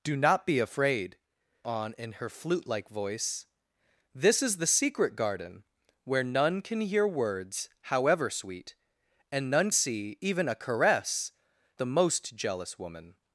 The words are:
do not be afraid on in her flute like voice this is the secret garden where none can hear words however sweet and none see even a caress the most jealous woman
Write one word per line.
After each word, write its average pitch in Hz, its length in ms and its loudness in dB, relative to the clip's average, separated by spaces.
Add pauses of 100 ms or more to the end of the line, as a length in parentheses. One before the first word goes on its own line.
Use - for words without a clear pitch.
do 151 120 -2
not 147 320 4
be 151 100 4
afraid 120 600 0 (460)
on 110 320 -4
in 117 160 -8
her 113 160 -8
flute 170 380 -4
like 107 220 -2
voice 104 580 -6 (680)
this 185 280 4
is 226 140 0
the 165 100 -2
secret 165 480 2
garden 98 480 -4 (420)
where 131 200 0
none 147 380 2
can 220 180 -4
hear 208 260 2
words 104 640 -2 (140)
however 139 460 2
sweet - 460 -10 (560)
and 139 180 -2
none 160 220 2
see 104 500 -2
even 170 260 0
a 117 80 0
caress 127 760 0 (480)
the 127 80 0
most 156 480 2
jealous 92 440 -6
woman 85 360 -12 (200)